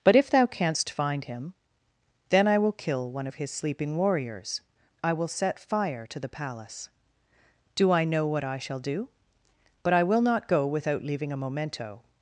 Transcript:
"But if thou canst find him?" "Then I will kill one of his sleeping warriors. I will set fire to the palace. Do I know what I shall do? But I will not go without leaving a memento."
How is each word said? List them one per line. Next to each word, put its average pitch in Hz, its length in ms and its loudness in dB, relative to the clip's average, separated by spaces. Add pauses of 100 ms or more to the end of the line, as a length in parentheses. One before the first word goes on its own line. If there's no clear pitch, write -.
"But 202 120 8
if 277 140 6
thou 262 160 6
canst 165 440 -2
find 143 360 -2
him?" 127 280 -10 (760)
"Then 196 180 6
I 208 100 4
will 208 140 4
kill 127 400 -2
one 135 160 -6
of 135 100 -8
his 139 160 -6
sleeping 151 460 -4
warriors. 135 640 -2 (420)
I 165 100 2
will 165 140 -2
set - 320 -4
fire 165 480 -4
to - 120 -12
the 131 100 -6
palace. 120 600 -10 (880)
Do 190 160 4
I 165 140 4
know 156 220 0
what 151 180 -2
I 135 140 -6
shall 135 200 -8
do? 139 300 -4 (760)
But 180 100 4
I 175 100 6
will 214 180 2
not 240 260 2
go 147 180 4
without 147 380 -2
leaving 143 280 -4
a 135 60 -6
memento." 135 640 -6 (200)